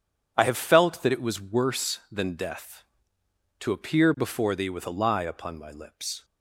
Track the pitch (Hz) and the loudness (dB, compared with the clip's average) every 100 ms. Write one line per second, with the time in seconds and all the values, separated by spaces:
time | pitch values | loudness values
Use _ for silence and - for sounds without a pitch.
0 | _ _ _ - 123 120 - 165 175 - | _ _ _ 2 2 0 6 6 6 4
1 | 127 123 120 101 98 113 131 - - - | 4 4 0 -6 -2 0 0 -2 -6 -8
2 | _ 104 95 85 87 73 - - _ _ | _ -4 -4 -2 -8 -8 -14 -20 _ _
3 | _ _ _ _ _ _ - 95 - 156 | _ _ _ _ _ _ -4 -4 0 4
4 | 160 143 123 - 107 95 95 87 92 90 | 4 2 -2 0 0 0 -4 -6 -8 -2
5 | 113 104 85 - 87 80 76 73 76 _ | 0 0 -4 -8 -12 -12 -16 -16 -18 _
6 | - - _ _ | -12 -12 _ _